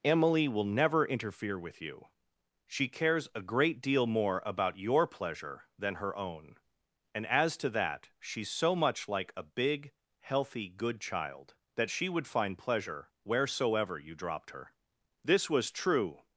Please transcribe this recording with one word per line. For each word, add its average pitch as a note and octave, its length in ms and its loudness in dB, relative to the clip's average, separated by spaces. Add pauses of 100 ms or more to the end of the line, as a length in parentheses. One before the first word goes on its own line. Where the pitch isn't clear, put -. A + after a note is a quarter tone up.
Emily D#3+ 440 6
will G#2+ 180 0
never C#3+ 400 4
interfere G#2+ 540 -4
with E2+ 200 -12
you. D2+ 280 -12 (580)
She - 220 -4
cares D#3+ 480 0
a A2 60 -6
great B2 400 0
deal C3+ 260 2
more G#2 380 2
about F#2+ 320 -2
your B2 280 2
pleasure D#2 600 -8 (120)
than G2 180 -4
her F#2+ 200 -6
own. E2+ 400 -8 (580)
And G#2+ 140 -6
as D3+ 300 4
to C#3 140 -2
that, F#2 380 -2 (100)
she's - 300 -6
so E3+ 260 2
much D#3 320 2
like G2 300 -2
a F2 60 -8
big, C#3 480 -2 (280)
healthy, C3 500 -2
good A2 320 -4
child C#2 520 -6 (220)
that A#2 160 0
she F3+ 180 -2
would E3+ 180 -2
find G2+ 300 0
pleasure F#2+ 540 -4 (140)
wheresoever A2 760 0
you D2+ 160 -12
dropped D#2+ 380 -6
her." C2+ 220 -14 (520)
This F#3 260 2
was C3+ 220 2
true A#2 480 0 (160)